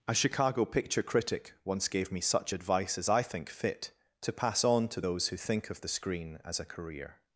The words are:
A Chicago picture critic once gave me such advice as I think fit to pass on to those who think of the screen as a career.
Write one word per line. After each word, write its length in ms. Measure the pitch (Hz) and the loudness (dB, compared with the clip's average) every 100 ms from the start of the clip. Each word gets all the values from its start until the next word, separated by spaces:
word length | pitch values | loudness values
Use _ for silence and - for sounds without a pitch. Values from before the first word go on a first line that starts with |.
| - | 2
A 80 | |
Chicago 500 | 113 135 - 135 120 | 2 2 4 2 4
picture 380 | 107 139 - - | 2 2 2 0
critic 500 | - 120 - - - - | 4 2 2 -4 -6 -10
once 240 | 95 98 - | -4 -2 0
gave 240 | 98 95 | 0 0
me 100 | 92 | 0
such 320 | - - - | 2 2 0
advice 460 | 92 90 92 95 - | -6 2 2 2 -2
as 120 | 87 | 4
I 120 | 113 | 2
think 280 | 123 90 76 | 2 -6 -8
fit 420 | - 107 - - _ _ _ | -2 -2 -2 -10 _ _ _
to 100 | - | -6
pass 320 | - 120 107 | -2 -2 2
on 240 | 123 120 113 | 4 4 2
to 120 | - | -2
those 300 | 90 87 - | -2 -2 -4
who 80 | 92 | -4
think 320 | - 107 - | -2 -2 -2
of 120 | 85 | -10
the 80 | - | -6
screen 500 | - 95 87 82 80 | -6 -4 -4 -6 -10
as 140 | - 82 | -8 -8
a 60 | |
career. 560 | 82 - 82 73 69 - _ | -8 -8 -8 -8 -10 -14 _